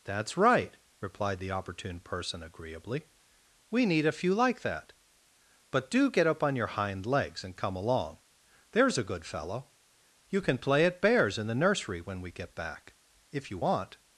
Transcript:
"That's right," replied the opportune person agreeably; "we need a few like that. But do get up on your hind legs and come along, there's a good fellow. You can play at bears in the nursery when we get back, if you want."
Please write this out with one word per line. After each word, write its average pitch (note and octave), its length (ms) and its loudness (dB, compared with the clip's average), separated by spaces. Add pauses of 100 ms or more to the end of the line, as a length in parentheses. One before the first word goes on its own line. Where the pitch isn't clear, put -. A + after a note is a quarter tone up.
"That's G2+ 340 -4
right," G3 400 4 (220)
replied G2 400 -4
the F#2+ 120 -6
opportune F#2+ 480 -6
person F2 420 -8
agreeably; E2 640 -10 (640)
"we B3 160 2
need D#3 220 4
a D#3 40 4
few F3+ 220 0
like A#3+ 280 0
that. E2 320 -6 (760)
But C3 220 -2
do C4+ 180 4
get E3+ 180 4
up D#3 140 0
on C#3+ 140 2
your A2+ 180 -2
hind G2 320 -2
legs A2+ 380 -2
and F#2 120 -12
come G2 200 -4
along, F#2 440 -2 (520)
there's B3 260 4
a G#2+ 120 -2
good F2 180 -6
fellow. F#2 420 -8 (580)
You G3 140 -2
can C#3+ 160 0
play C#3+ 300 4
at F3 140 0
bears G3 360 4
in G#2+ 80 -4
the A2+ 100 -2
nursery C3 460 0
when F#2 180 -8
we F2+ 120 -10
get - 240 -12
back, D#2+ 400 -10 (360)
if C#3 200 -8
you F#2 80 -8
want." C3+ 400 -2 (200)